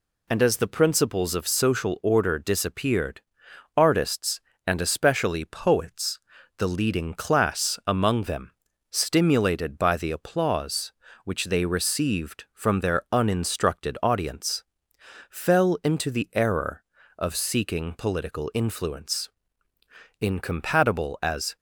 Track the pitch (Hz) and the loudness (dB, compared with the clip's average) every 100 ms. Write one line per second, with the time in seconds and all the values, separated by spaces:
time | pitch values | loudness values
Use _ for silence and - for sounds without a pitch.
0 | _ _ _ 113 123 110 110 - 160 151 | _ _ _ 2 2 2 -4 2 2 4
1 | 127 98 90 87 - - 131 127 - - | 0 0 -2 -2 -2 0 2 2 -2 -2
2 | 107 110 95 78 80 101 87 - 135 107 | 2 4 2 -2 -2 -2 -2 -4 -2 0
3 | 69 - _ _ - - _ - 160 98 | -2 -10 _ _ -20 -20 _ 4 4 4
4 | 69 - - - _ _ - 90 87 - | 0 -4 -6 -8 _ _ -4 -2 -2 2
5 | 143 135 104 82 78 - 185 127 80 - | 2 2 -2 -4 -8 -4 2 2 0 -8
6 | - - _ - _ - 95 90 110 92 | -8 -8 _ -20 _ -4 -2 0 0 0
7 | 82 - - 151 87 - - - - 95 | -4 -8 0 2 2 0 -4 -4 -2 2
8 | 101 117 98 73 65 _ _ _ _ - | 2 2 -2 -6 -8 _ _ _ _ -6
9 | - 160 170 131 101 82 78 71 90 85 | 0 2 4 4 2 0 -4 0 0 2
10 | 82 78 - 165 160 85 71 - - _ | -2 -6 -6 -4 -2 -2 -4 -6 -8 _
11 | - - - 92 90 90 87 87 - - | -20 -14 -8 -6 0 0 2 0 0 0
12 | 147 92 76 - - _ 110 98 87 85 | 0 0 -4 -12 -20 _ 0 2 2 0
13 | - 123 110 92 85 - 98 - 76 67 | 2 2 2 0 -2 2 0 0 -6 -2
14 | 117 113 76 65 - - _ _ _ _ | 0 0 -4 -6 -6 -8 _ _ _ _
15 | - - - - - 180 185 175 147 160 | -20 -20 -20 -4 2 4 4 2 0 0
16 | 143 120 - 107 113 87 - - _ _ | 0 -2 -2 0 2 2 -2 -8 _ _
17 | - - 87 - - 123 104 85 82 82 | -20 -6 -4 -2 -2 -2 0 -4 -4 -4
18 | - 87 80 - 76 117 113 - 85 69 | -2 -2 -4 -6 -4 -2 -2 -2 -6 -6
19 | 78 - - _ _ _ _ _ _ - | -8 -8 -8 _ _ _ _ _ _ -20
20 | - _ 104 92 - 85 - 160 131 85 | -20 _ -4 -4 -4 -6 0 2 2 2
21 | 73 - 80 78 - - | -4 -4 -4 -2 -6 -8